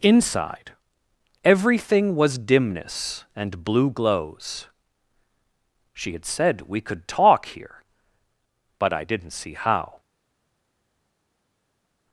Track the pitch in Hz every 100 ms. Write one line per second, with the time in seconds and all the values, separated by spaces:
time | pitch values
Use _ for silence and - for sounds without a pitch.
0 | 202 233 - 95 78 - - _ _ _
1 | _ _ _ _ 170 190 220 233 - 202
2 | 202 160 151 131 107 131 120 87 - -
3 | - - - - 101 90 82 113 139 117
4 | 113 95 78 - - - - _ _ _
5 | _ _ _ _ _ _ _ _ _ -
6 | 101 82 - - 170 107 - 104 - 85
7 | - - 208 135 - - - - _ _
8 | _ _ _ _ _ _ _ _ 98 80
9 | 80 110 87 - 82 73 113 101 - -
10 | _ _ _ _ _ _ _ _ _ _
11 | _ _ _ _ _ _ _ _ _ _
12 | _